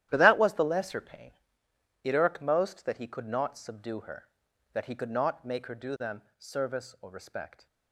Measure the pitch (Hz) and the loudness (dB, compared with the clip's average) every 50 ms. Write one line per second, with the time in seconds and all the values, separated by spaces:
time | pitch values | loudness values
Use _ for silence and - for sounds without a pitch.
0 | _ _ - 139 165 208 226 - 220 196 - - 160 151 165 185 185 - - 110 | _ _ 4 8 10 10 10 8 4 2 4 0 0 2 0 -2 -4 -4 -8 -10
1 | - - - - 120 127 _ _ _ _ _ _ _ _ _ _ _ _ _ _ | -10 -10 -20 -20 -20 -20 _ _ _ _ _ _ _ _ _ _ _ _ _ _
2 | _ 131 131 147 165 175 170 - 139 143 151 170 185 196 - - - - 113 - | _ 0 2 4 4 2 2 0 0 2 2 2 2 0 -4 -6 -6 -6 -4 -4
3 | 120 110 - - 120 110 113 127 139 - - - - - 110 107 104 117 113 107 | -8 -8 -8 -10 -6 -4 -2 -2 -2 -2 -6 -10 -14 -14 -14 -10 -8 -8 -8 -6
4 | - - 76 - - _ _ _ _ _ _ _ _ _ _ 135 - - 120 - | -8 -10 -14 -14 -14 _ _ _ _ _ _ _ _ _ _ -6 -4 -4 -6 -6
5 | 127 117 113 123 135 160 127 - - 123 123 123 - - 120 113 117 131 139 - | -6 -2 0 0 0 0 -2 -4 -8 -6 -6 -6 -6 -10 -12 -10 -8 -8 -8 -6
6 | 123 113 107 104 _ _ _ _ - - - 143 135 123 131 127 - - - _ | -6 -8 -8 -10 _ _ _ _ -20 -8 -4 -4 -2 -2 -4 -8 -8 -10 -20 _
7 | - 92 95 92 - - _ 104 78 - - _ _ _ _ _ _ _ | -18 -14 -14 -14 -16 -10 _ -10 -10 -10 -16 _ _ _ _ _ _ _